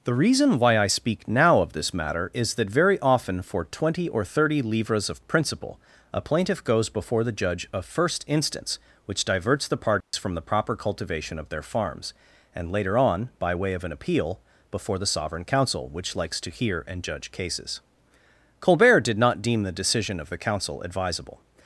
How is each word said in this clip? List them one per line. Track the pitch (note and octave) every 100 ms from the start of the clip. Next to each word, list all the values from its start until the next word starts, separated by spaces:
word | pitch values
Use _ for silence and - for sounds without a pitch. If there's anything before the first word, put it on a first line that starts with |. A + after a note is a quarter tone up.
The | -
reason | A#2+ G3+ C4 C#4+ D3
why | A#2+ A2
I | G2+
speak | - A#2+ G#2 -
now | A#2 E3+ C3
of | E2
this | D#2 -
matter | F2+ D2+ E2 F2+
is | B2 A2+
that | - G2+
very | A#2+ F#3+ G3
often, | C3 B2+ - F2+
for | - F#2
twenty | E2+ - D#3 E3 E3+
or | A2+
thirty | G2+ - D3+ D3+
livres | A2 A2 G#2+ G#2+ F#2+
of | E2 -
principal, | D#3+ D3+ - - - _ - _
a | G2+
plaintiff | - D#3 F#3 F3+
goes | - A2+ G#2+
before | G#2+ - A#2
the | A#2 G#2+
judge | F#2+ F2 -
of | G2
first | - - E3+ - -
instance | D3+ C#3+ - - - _ _ -
which | G2
diverts | - F#2+ F#2+ C#3 -
the | C#3
parties | - G2+ _ -
from | G2+
the | E2+
proper | - G#2+ G#2+ G#2+
cultivation | G#2+ F#2+ F2 D#2+ - D#2+
of | D#2
their | D#2
farms | - A#2 F#2+ - - - _ _ _
and | - E2+
later | G2+ F#2+ A2
on, | B2+ F2 A#2+ _
by | F2
way | F2+ F#2+
of | F#2
an | F2+
appeal, | D2 - D#3+ D#2+ F#2 _ _ _
before | G2+ - F#2+
the | G2
Sovereign | E2+ D#2 E2
Council | F2+ C3+ C3 E2+ C2
which | D#2 F#2
likes | F#2+ E2 -
to | A#2
hear | - A#2 E2+ -
and | F2+
judge | - D2 -
cases. | - F2+ - - - _ _ _ _ _ _ _ _
Colbert | - E3+ A#3+ G3+
did | A#2+ G#2+
not | A#2+ G2
deem | A2 A#2
the | F#2+
decision | F2 F#2+ A#2+ G2 F2+
of | D2
the | E2+
council | - G2+ - C#2+
advisable. | F2+ F#2 F2+ F2 - - _ _